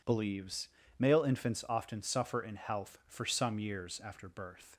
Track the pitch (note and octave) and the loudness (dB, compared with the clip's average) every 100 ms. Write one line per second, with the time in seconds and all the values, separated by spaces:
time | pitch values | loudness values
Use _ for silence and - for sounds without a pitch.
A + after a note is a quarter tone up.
0 | - A2+ G#2 G2 F#2 - - _ - - | 2 2 2 -2 -6 -8 -10 _ -20 2
1 | C3 D#3 C#3+ C3 B2 A#2 - A2+ - A2 | 6 8 6 2 0 -2 0 -2 -2 -8
2 | - C3 A#2+ B2 A2 G2+ - G#2 G2 - | -2 -2 0 -2 -4 -8 -4 -4 -4 -14
3 | - - - - B2 G#2+ G#2+ G2 F2 - | -20 -6 -2 2 2 0 -2 -4 -6 -10
4 | G#2+ - F#2+ F#2 F2+ E2+ - | -10 -12 -14 -10 -12 -12 -20